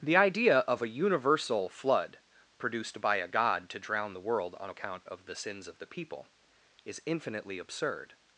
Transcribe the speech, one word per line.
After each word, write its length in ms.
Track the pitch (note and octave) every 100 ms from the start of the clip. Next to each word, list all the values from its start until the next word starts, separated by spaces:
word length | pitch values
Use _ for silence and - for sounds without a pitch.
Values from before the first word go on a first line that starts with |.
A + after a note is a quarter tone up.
The 140 | D3 F3
idea 420 | G3+ F#3+ A#3 C3
of 220 | B2+ B2
a 80 | A#2
universal 800 | A#2+ G3+ E3+ C3 D3+ - A2 F#2
flood, 480 | - C3+ A2+ E2+ - _ _ _ _
produced 440 | B2 A2+ G#2+ A2
by 160 | G#2+ G2+
a 100 | F2+
god 420 | A2 A#2 F2+ F2+
to 120 | G#2+
drown 340 | F#2 G#2+ G#2
the 60 | F#2
world 360 | G2 A#2 F2+ F2
on 120 | G2
account 360 | F2+ G#2 F#2 -
of 200 | F#2 -
the 100 |
sins 320 | - A2+ G2+ F2
of 120 | -
the 80 | -
people, 400 | - E3 C2+ - _ _ _ _ _
is 160 | - G2+
infinitely 540 | - E3 B2 G#2+ G2 F#2+
absurd. 560 | F2 - D3 E2 C#2 - _